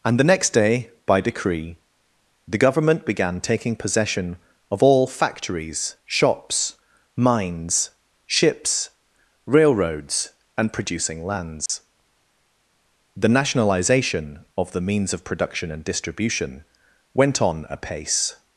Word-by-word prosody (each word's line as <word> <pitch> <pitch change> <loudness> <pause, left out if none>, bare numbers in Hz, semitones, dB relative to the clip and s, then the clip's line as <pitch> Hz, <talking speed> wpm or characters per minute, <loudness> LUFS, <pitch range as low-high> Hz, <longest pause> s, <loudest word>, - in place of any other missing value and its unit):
And 120 +2 +2
the 145 +7 +6
next 190 - +5
day, 115 +3 +3 0.2
by 95 -1 +4
decree, 85 -7 -4 0.7
the - - -2
government 160 +4 +3
began 90 -4 -2
taking 115 0 -1
possession 100 -4 -1 0.3
of 100 - -3
all 135 -1 +7
factories, 85 - -3
shops, - - +1 0.4
mines, 95 -9 +1 0.3
ships, - - +2 0.5
railroads, 100 - +3 0.3
and 110 0 0
producing 85 -7 -4
lands. 85 -6 -4 1.3
The 110 - +2
nationalization 115 - +2
of 90 -1 -3
the 90 - -4
means 100 0 -1
of - - -7
production 85 -3 -4
and 80 0 -11
distribution 80 - -4 0.5
went 135 0 +4
on 80 -5 0
apace. - - -2
100 Hz, 105 wpm, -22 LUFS, 85-125 Hz, 1.3 s, all